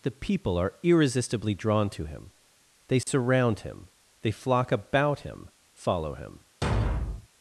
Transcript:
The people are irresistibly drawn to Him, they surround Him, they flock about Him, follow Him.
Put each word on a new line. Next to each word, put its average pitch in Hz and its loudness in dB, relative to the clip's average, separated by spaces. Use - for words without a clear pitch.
The 131 -2
people 117 -2
are 90 -2
irresistibly 127 2
drawn 107 2
to - -8
Him, 67 -14
they 131 4
surround 123 2
Him, 52 -14
they 113 0
flock 123 0
about 139 0
Him, 50 -14
follow 78 -2
Him. 50 -16